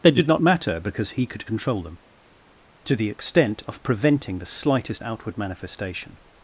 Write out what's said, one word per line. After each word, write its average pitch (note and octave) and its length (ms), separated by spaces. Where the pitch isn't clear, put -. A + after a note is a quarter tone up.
They E3+ 100
did D3+ 160
not D#3+ 160
matter, D#3+ 380
because G2+ 320
he B2 140
could - 200
control G#2+ 400
them E2+ 160
to C#3 80
the G#2+ 140
extent A2 580
of - 160
preventing B2+ 560
the F2+ 60
slightest - 580
outward A2+ 380
manifestation. F#2+ 800